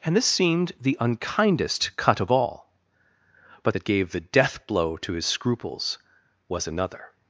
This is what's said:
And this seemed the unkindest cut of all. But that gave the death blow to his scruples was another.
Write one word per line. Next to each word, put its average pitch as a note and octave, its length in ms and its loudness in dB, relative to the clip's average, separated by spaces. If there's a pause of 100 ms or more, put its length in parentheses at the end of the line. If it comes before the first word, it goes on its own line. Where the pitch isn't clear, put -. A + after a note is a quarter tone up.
And D#3+ 120 0
this A#3 100 4
seemed E3+ 560 2
the C3 180 2
unkindest A#2+ 960 0
cut - 240 2
of F#2 120 0
all. B2 420 0 (880)
But A2 120 0
that - 120 -6
gave G2 280 2
the F2+ 80 -4
death - 460 2
blow E2 320 0
to - 140 -8
his E2+ 120 -4
scruples - 760 -4 (500)
was F2 180 -4
another. F2 440 -4 (180)